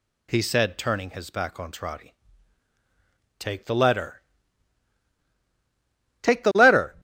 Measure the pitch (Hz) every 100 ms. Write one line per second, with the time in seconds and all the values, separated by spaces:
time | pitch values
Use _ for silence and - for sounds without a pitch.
0 | _ _ _ 117 107 120 107 - - 101
1 | 92 98 87 101 85 - 85 - 87 73
2 | - _ _ _ _ _ _ _ _ _
3 | _ _ _ _ - 101 - 117 127 107
4 | 82 - _ _ _ _ _ _ _ _
5 | _ _ _ _ _ _ _ _ _ _
6 | _ _ - 247 214 196 254 170 85 -